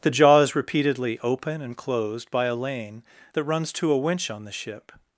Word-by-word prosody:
The -, -, +2 dB
jaw 145 Hz, +2 st, +9 dB
is 145 Hz, 0 st, +3 dB
repeatedly 135 Hz, -4 st, 0 dB
open 140 Hz, +6 st, -3 dB
and 120 Hz, -3 st, -10 dB
closed 115 Hz, -2 st, -4 dB
by 125 Hz, -1 st, +1 dB
a 120 Hz, -1 st, -1 dB
lane 120 Hz, -4 st, -7 dB, 0.3 s
that 155 Hz, -, -1 dB
runs 160 Hz, +1 st, -2 dB
to 165 Hz, -3 st, -1 dB
a 145 Hz, -, +4 dB
winch 170 Hz, +4 st, -1 dB
on 105 Hz, -1 st, -11 dB
the 100 Hz, -, -15 dB
ship. 90 Hz, -, -10 dB
130 Hz, 210 wpm, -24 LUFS, 120-150 Hz, 0.3 s, jaw